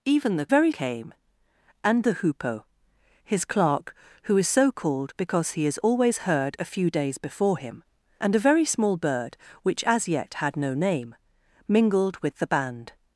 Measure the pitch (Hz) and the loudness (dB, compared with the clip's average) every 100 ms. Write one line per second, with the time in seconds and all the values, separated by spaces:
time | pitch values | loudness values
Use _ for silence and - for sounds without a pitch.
0 | - 294 247 170 143 277 320 294 131 117 | 2 2 2 -2 2 4 2 0 -6 -6
1 | 143 - _ _ _ _ _ _ 208 233 | -10 -18 _ _ _ _ _ _ 0 2
2 | 233 185 175 - 131 110 _ _ _ _ | 0 0 -2 -2 -6 -6 _ _ _ _
3 | _ _ - 196 - 208 165 143 - - | _ _ -4 -4 0 2 2 2 -4 -20
4 | - - - 196 180 - 269 - 165 135 | -20 -14 0 2 2 2 2 2 -4 -2
5 | 135 - 185 175 160 - 151 - 220 247 | -6 -8 -2 -2 -2 -2 -2 0 0 2
6 | 240 226 190 151 135 - 165 - 175 156 | 0 0 0 0 0 -6 -8 -2 0 0
7 | 139 131 147 - 202 170 127 - _ _ | -4 -6 -12 -2 -2 -2 -8 -16 _ _
8 | _ _ 202 214 262 311 311 - 208 180 | _ _ 0 4 4 4 2 2 0 2
9 | 156 127 120 - - - 185 - - 233 | 0 -2 -4 -12 -20 -4 -4 -2 0 0
10 | - 151 - - 147 147 143 131 190 156 | 0 -4 -4 -6 -4 -2 -4 0 0 -2
11 | 117 113 _ _ _ _ - 208 226 196 | -6 -18 _ _ _ _ 0 2 4 2
12 | 190 185 147 - - 156 131 120 113 _ | 0 -2 -6 -4 -2 0 -2 -8 -16 _
13 | _ | _